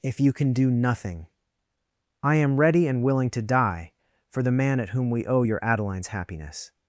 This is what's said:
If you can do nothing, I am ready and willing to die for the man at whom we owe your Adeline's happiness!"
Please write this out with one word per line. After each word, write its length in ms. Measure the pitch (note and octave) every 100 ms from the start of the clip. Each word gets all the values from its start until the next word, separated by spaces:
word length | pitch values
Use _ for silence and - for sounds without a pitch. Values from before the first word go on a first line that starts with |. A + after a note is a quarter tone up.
If 160 | C3+ B2
you 140 | C#3
can 200 | - C#3+
do 180 | B2+ C3
nothing, 560 | A#2+ B2 A2+ G2 E2+ E2+ _ _ _ _ _ _ _ _ _
I 120 | C#3+
am 220 | D#3 C#3+ C#3
ready 300 | D#3 E3+ D#3+
and 160 | B2+
willing 260 | B2+ C3+ B2+
to 100 | A#2+
die 520 | G#2+ B2+ A2+ E2+ E2 _ _ _ _
for 120 | C3
the 100 | B2+
man 280 | B2+ C3+ C3
at 100 | G2
whom 220 | B2 B2
we 140 | A#2+
owe 180 | - B2+
your 180 | A#2 G#2+
Adeline's 460 | A2+ A2+ G#2 F#2+ F2+
happiness!" 640 | G2+ F2 D#2+ D2+ - - _